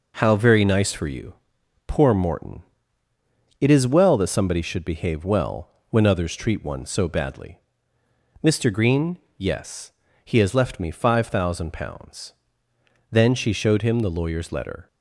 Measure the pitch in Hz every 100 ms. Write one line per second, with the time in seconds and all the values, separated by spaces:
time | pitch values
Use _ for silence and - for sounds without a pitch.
0 | _ - 113 107 120 107 101 98 98 -
1 | 80 64 - - _ _ _ _ - -
2 | 143 101 87 76 50 - - _ _ _
3 | _ _ _ _ _ _ 139 147 127 151
4 | 190 123 90 - 95 85 82 92 82 80
5 | 90 78 92 104 62 50 - _ _ 117
6 | 107 90 82 - 120 101 76 67 64 -
7 | 87 82 67 57 50 50 _ _ _ _
8 | _ _ _ _ 156 - 123 98 113 139
9 | 165 175 _ _ 95 64 - - - _
10 | _ _ - 117 98 131 131 - 82 -
11 | 123 117 113 104 87 85 82 - - -
12 | - - - _ _ _ _ _ _ _
13 | _ 110 117 127 117 95 110 107 113 117
14 | 104 85 82 82 82 71 50 50 - _